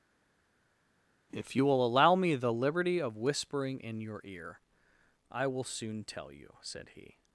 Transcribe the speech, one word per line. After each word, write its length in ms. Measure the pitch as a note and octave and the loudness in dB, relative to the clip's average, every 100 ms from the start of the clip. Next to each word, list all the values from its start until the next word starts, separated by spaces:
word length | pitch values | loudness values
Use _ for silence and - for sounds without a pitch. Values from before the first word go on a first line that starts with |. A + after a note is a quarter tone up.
| _ _ _ _ _ _ _ _ _ _ _ _ _ | _ _ _ _ _ _ _ _ _ _ _ _ _
"If 220 | G#2+ - | -10 -2
you 100 | A#2 | 2
will 200 | C#3+ C3 | 4 6
allow 300 | B2 B2 D#3 | 6 8 8
me 200 | F#3 F3+ | 6 4
the 180 | C#3 B2 | 2 0
liberty 480 | A#2 C3+ E3 F3 F3 | 2 0 0 0 0
of 160 | C3+ G#2+ | -2 -2
whispering 640 | A#2+ - - C#3+ C3+ C3 | -2 -2 -4 -4 -4 -6
in 220 | A2+ A2 | -8 -8
your 200 | A2 G#2+ | -8 -10
ear, 340 | G2 F#2 E2 - _ _ _ _ _ _ _ | -12 -12 -12 -16 _ _ _ _ _ _ _
I 160 | A#2+ C3+ | -2 -2
will 160 | C3 | -2
soon 400 | B2+ - A2+ G#2+ | -6 -6 -6 -6
tell 280 | G2+ - C#2+ | -8 -10 -12
you," 240 | C#2+ G#1+ - | -16 -20 -16
said 280 | - - - | -14 -14 -14
he. 260 | - - _ _ | -18 -20 _ _